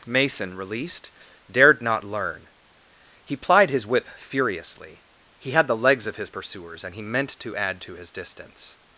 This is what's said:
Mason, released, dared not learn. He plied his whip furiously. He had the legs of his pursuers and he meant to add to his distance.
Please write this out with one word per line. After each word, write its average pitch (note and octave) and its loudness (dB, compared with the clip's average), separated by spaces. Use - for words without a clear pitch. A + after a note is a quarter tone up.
Mason, A#2+ 0
released, G#2+ -8
dared C#3 8
not A2+ 0
learn. F#2 -6
He D3 -4
plied F3+ 6
his B2 0
whip A#2+ 2
furiously. F2 -6
He C3+ -10
had D#3 4
the A#2+ 2
legs A#2 2
of G#2 -8
his G2+ -8
pursuers E2+ -12
and F#2 -12
he G#2+ -10
meant B2 -4
to G#2 -10
add F#2+ -4
to F#2+ -14
his F2 -14
distance. - -14